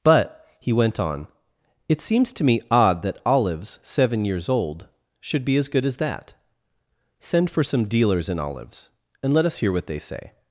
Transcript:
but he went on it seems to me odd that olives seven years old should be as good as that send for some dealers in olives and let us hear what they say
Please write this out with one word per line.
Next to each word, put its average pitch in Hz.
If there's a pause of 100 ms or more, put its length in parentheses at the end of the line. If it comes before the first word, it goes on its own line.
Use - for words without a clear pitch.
but 156 (140)
he 120
went 113
on 78 (600)
it 156
seems 233
to -
me 117 (100)
odd 98
that 95
olives 101
seven 117
years 92
old 85 (320)
should 131
be 135
as 139
good 131
as 131
that 143 (880)
send 170
for 156
some 123
dealers 101
in 87
olives 67 (320)
and 135
let 160
us 165
hear 104
what 90
they 76
say - (180)